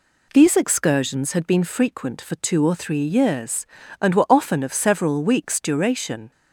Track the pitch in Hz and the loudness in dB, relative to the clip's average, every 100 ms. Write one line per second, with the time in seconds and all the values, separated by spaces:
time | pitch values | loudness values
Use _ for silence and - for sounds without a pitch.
0 | _ _ _ 277 330 381 - - 170 139 | _ _ _ 6 6 4 0 -2 0 0
1 | 131 135 139 175 165 180 175 - 247 - | 0 -4 -4 -4 0 0 0 0 -2 -2
2 | 131 113 - - - 165 151 175 - 147 | -10 -10 -10 -8 -2 0 0 0 -4 -4
3 | 147 214 262 135 113 - - - - - | 0 0 0 -2 -6 -10 -10 -20 -20 -2
4 | 196 180 - 269 - 151 135 - 214 202 | 0 2 4 4 4 -2 -2 -2 0 0
5 | 165 147 160 254 - - - 143 208 254 | 0 0 0 -2 -2 -6 -2 -2 -2 -4
6 | - 113 110 _ _ | -6 -10 -12 _ _